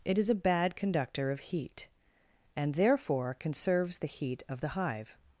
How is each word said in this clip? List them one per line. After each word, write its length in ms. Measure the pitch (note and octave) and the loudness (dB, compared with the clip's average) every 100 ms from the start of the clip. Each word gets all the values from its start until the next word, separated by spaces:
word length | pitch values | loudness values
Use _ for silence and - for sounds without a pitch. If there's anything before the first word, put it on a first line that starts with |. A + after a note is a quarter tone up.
It 140 | - F#3+ | 2 2
is 140 | G#3+ | 4
a 40 | |
bad 400 | G#3+ F#3 F3 F3+ | 4 4 4 2
conductor 540 | - G3+ E3 B2+ - C3+ | 0 0 0 0 -2 -2
of 220 | C#3 - | -2 -4
heat, 360 | E3+ - - - _ _ _ _ _ _ | -6 -4 -10 -12 _ _ _ _ _ _
and 180 | - D3 | -4 -2
therefore 640 | D3 G#3 C4+ - C3+ B2 | 4 4 4 2 0 -2
conserves 640 | C3 D#3 D3 - F3+ F3+ - | -4 -4 0 2 2 2 -4
the 80 | D3+ | -6
heat 340 | - C3+ B2+ - | -4 -4 -4 -6
of 100 | C3 | -6
the 100 | D3 | -4
hive. 460 | F#3 F3 A2 A2 - _ _ | -2 -4 -4 -10 -18 _ _